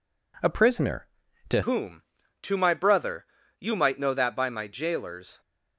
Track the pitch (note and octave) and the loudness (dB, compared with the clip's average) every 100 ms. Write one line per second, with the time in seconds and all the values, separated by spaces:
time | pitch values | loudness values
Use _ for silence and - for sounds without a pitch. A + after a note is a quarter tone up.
0 | _ _ _ - - - A#3 A#3+ A#2+ A#1 | _ _ _ -2 -2 4 4 4 -2 -2
1 | - _ _ _ - A2+ C#3+ A#3+ G#2 E2 | -12 _ _ _ 0 0 2 -2 -4 -12
2 | _ _ _ _ - G3 F3+ D#3+ F#3+ F#3+ | _ _ _ _ -4 2 2 2 4 4
3 | A2+ E2+ _ _ _ _ G3 G#3 C#3+ C3+ | 2 -8 _ _ _ _ -4 0 0 2
4 | C#3 C3 B2 A2+ C3 A2+ G#2+ F#2+ D#3+ E3 | -2 0 -2 0 -4 -4 -10 -6 -4 -4
5 | F#2+ F2 F#2 - _ _ _ | -6 -12 -16 -20 _ _ _